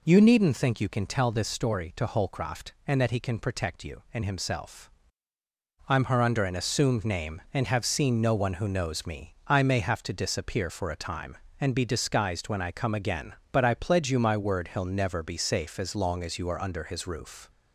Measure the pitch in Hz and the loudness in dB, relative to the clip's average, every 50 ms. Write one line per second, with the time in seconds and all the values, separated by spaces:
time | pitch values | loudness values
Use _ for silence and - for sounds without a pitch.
0 | _ 156 170 202 214 226 247 233 202 160 123 - - 131 110 - 107 98 - 113 | _ 8 10 10 12 10 8 8 6 4 2 2 0 0 0 0 -2 -2 -2 -4
1 | 95 - - 139 127 120 107 113 104 - - - - 113 110 92 82 78 - - | -4 -2 0 0 0 0 0 0 -2 -2 -4 -2 -2 -2 0 -2 -4 -8 -4 -4
2 | 131 101 - 117 98 - - - 82 76 - - - - - _ _ - 139 135 | -4 -2 0 0 -2 -2 -4 -8 -8 -8 -8 -10 -14 -18 -20 _ _ 0 2 2
3 | 127 117 127 120 - - 117 107 - 131 - - - 90 - - - 73 67 - | 2 2 0 -2 -2 -4 -4 -2 -4 -4 -4 -2 -6 -6 -6 -8 -12 -12 -12 -12
4 | - - - 120 101 101 98 90 - - 92 - - - - - - - - _ | -16 -8 -6 -4 -2 -2 -4 -4 -4 -4 -4 -6 -6 -12 -18 -20 -20 -20 -20 _
5 | _ _ _ _ _ _ _ _ _ _ _ _ _ _ _ _ - - 139 131 | _ _ _ _ _ _ _ _ _ _ _ _ _ _ _ _ 0 2 4 4
6 | 127 - 131 120 120 117 117 113 101 92 90 90 - - - - 147 135 127 113 | 4 4 4 4 4 4 4 2 0 0 -2 -4 -4 -2 2 2 4 4 2 2
7 | - 113 101 87 78 78 80 87 - - - 143 127 - 131 120 - - - - | 0 -2 -2 -2 -4 -6 -10 -12 -14 -4 -2 -2 0 2 0 0 0 0 0 2
8 | 147 127 120 113 113 113 113 104 104 95 92 82 110 101 95 95 87 80 78 - | 2 2 2 4 4 2 2 2 2 0 0 -2 -2 -2 0 0 -2 -2 -4 -6
9 | - - - 69 76 - - - - - 147 139 135 131 131 120 - 120 113 - | -8 -8 -10 -10 -12 -16 -20 -20 -2 2 2 4 4 4 2 2 2 0 -2 -2
10 | - - 101 - 98 - - 101 92 - - 120 90 80 - - 101 85 78 - | -4 -8 -4 -4 -4 -4 -4 -4 -6 -2 -2 -2 -2 -2 -4 -6 -6 -6 -6 -6
11 | - - 85 76 67 67 64 - - - - - 143 139 120 131 127 107 123 107 | -8 -8 -8 -8 -10 -12 -16 -18 -20 -20 -8 -2 -2 0 0 0 0 0 -2 -2
12 | - - - 120 107 95 87 - - - 110 98 90 87 - - - 113 107 107 | -2 0 0 0 0 0 -2 -6 -6 -6 -4 -4 -4 -6 -6 -4 -2 -2 -2 -2
13 | 95 104 90 78 64 - - - _ _ - 135 123 120 117 - - - 175 175 | -2 -2 -4 -4 -6 -10 -16 -20 _ _ 0 2 4 4 2 0 0 2 2 2
14 | 151 127 135 123 117 110 107 107 101 104 98 90 85 - - 104 92 90 95 98 | 2 2 0 2 2 2 2 2 0 0 -2 -2 -2 -4 -4 -4 -4 -2 0 0
15 | 98 92 90 85 80 90 87 80 - - 117 95 78 - - - 95 87 - 104 | -2 0 -2 -4 -6 -6 -6 -4 -2 -2 -2 -2 -2 -6 -6 -8 -6 -6 -4 -2
16 | 95 87 87 90 87 82 - - 90 87 85 80 95 95 85 85 76 - - 82 | -2 -2 -2 -2 -4 -6 -6 -4 -4 -4 -4 -4 -4 -6 -6 -6 -8 -8 -8 -8
17 | - 92 82 73 - - - - - - _ _ _ _ | -6 -6 -8 -8 -10 -14 -18 -20 -20 -20 _ _ _ _